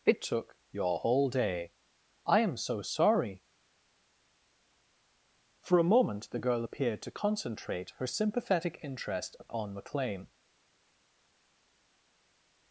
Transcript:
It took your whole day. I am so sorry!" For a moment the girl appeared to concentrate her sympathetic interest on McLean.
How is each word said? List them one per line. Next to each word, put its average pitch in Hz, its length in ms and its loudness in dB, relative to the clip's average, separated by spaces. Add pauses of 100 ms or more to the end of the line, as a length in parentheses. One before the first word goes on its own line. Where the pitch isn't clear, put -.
It - 160 6
took - 360 -2 (140)
your 90 280 0
whole 131 300 2
day. 95 440 -2 (520)
I 170 140 4
am 185 180 0
so 113 240 -4
sorry!" 156 640 2 (2250)
For - 180 2
a 170 60 6
moment 170 480 2
the 120 80 -4
girl 120 240 0
appeared 117 400 -2
to - 100 -8
concentrate 107 840 -4
her 131 100 -4
sympathetic 208 760 -2
interest 120 540 -6 (140)
on 104 240 -4
McLean. 101 560 -4 (2500)